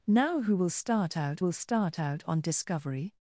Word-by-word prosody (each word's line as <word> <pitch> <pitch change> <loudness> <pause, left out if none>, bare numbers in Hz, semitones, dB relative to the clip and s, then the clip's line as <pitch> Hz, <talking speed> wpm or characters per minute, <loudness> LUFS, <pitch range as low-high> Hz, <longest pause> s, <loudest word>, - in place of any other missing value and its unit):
Now, 275 +9 +5
who 210 -3 +3
will 180 -2 +1
start 200 -2 0
out 150 +1 -3
will 180 -2 +1
start 200 -5 -1
out 150 0 -3
on 160 0 +1
discovery?' 155 +1 -3
175 Hz, 185 wpm, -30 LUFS, 155-210 Hz, -, Now